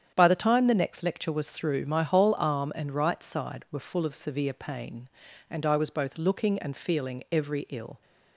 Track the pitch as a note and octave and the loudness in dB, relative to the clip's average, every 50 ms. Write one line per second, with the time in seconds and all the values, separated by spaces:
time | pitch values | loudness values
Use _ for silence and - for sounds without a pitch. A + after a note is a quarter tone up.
0 | _ _ _ - F3 E3+ F3+ - - A3 A#3 B3 B3+ A#3+ A#3 G3 E3+ - - - | _ _ _ 6 8 8 8 4 4 4 4 6 6 4 4 4 2 0 -4 -4
1 | - E3+ - - - E3+ D3+ D3+ D3 - - - - D#3 C#3 C#3 C#3 C#3 D#3 D#3+ | -4 -4 -4 -2 -6 -4 -2 -2 -4 -4 -8 -4 -2 -2 -2 -2 -2 0 0 0
2 | D#3+ - - F#3 G3+ G#3+ G#3+ - - D3+ D3 C#3+ C#3+ D3 - - D3+ C#3+ C3+ D3 | 0 4 6 6 6 6 4 2 0 -2 0 -2 -4 -6 -6 -6 -6 -4 -2 0
3 | D3 E3 E3 - - - - D#3 B2+ B2+ B2+ A#2+ - _ - C#3 - - - F3+ | 0 0 -2 -4 -10 -6 -6 -4 -4 -4 -8 -10 -10 _ -8 -8 -8 -4 -4 -2
4 | E3 D3+ C#3 - - D#3 C3 C#3+ C#3+ C#3 C3 _ - - C#3 B2 A#2+ B2 - A#2 | -2 -2 -6 -6 -8 -6 -4 -2 -2 -4 -4 _ -8 -8 -8 -8 -8 -10 -10 -14
5 | B2 - _ - - - - - _ _ - D#3 D3 D3+ D3+ D3 D#3 - - D#3 | -14 -16 _ -20 -20 -20 -20 -20 _ _ -8 -2 0 2 2 2 0 0 -2 -4
6 | C#3 C3 - - D#3+ F3+ G3 - - G#3 G3 - - C#3 C3+ - - - E3+ D3+ | -4 -4 -4 0 0 0 0 2 0 0 0 0 -4 -8 -8 -6 -4 -2 -2 -2
7 | B2+ C3 B2+ B2+ - _ E3+ D#3+ C#3+ C#3+ D3 C#3+ - - - A#2 A2+ - - - | -2 -4 -8 -10 -6 _ 0 0 0 0 -4 -4 -4 -6 -8 -8 -8 -10 -14 -18
8 | _ _ _ _ _ _ _ | _ _ _ _ _ _ _